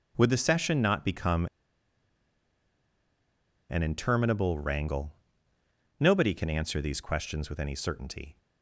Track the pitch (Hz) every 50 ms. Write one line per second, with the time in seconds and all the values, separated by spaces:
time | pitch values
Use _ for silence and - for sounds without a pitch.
0 | _ _ _ - 120 120 127 120 - - 160 165 - - 165 143 117 104 104 71
1 | - 101 85 - - 90 85 85 87 85 _ _ _ _ _ _ _ _ _ _
2 | _ _ _ _ _ _ _ _ _ _ _ _ _ _ _ _ _ _ _ _
3 | _ _ _ _ _ _ _ _ _ _ _ _ _ _ - 85 82 78 76 -
4 | - - 120 117 120 117 113 98 98 90 82 73 73 73 71 73 76 76 71 71
5 | 71 73 - _ _ _ _ _ _ _ _ _ _ _ _ _ _ _ _ _
6 | 143 175 - - - 107 85 - - 80 78 78 80 - - 78 71 76 71 -
7 | - - 80 76 - - - 78 73 - 73 - 73 73 69 - - 90 73 -
8 | 69 69 - - - 76 - _ _ _ _ _